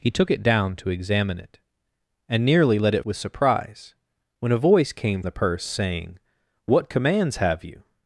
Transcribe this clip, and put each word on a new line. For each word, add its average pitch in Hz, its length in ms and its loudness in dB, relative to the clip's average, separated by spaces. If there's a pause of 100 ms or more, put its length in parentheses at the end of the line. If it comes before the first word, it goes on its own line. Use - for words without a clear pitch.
He 123 80 0
took 185 220 0
it 127 100 0
down 104 360 2
to - 120 -6
examine 92 500 -2
it, - 200 -20 (680)
and 117 160 0
nearly 135 360 4
let 104 160 2
it - 100 -2
with 104 140 -6
surprise - 800 -2 (420)
when 120 140 0
a 120 40 4
voice 156 360 4
came 98 320 -4
the 87 80 -6
purse 87 320 -2
saying: 87 560 -6 (440)
'What - 240 2
commands 151 480 -2
have 85 280 -2
you? 80 180 -16 (240)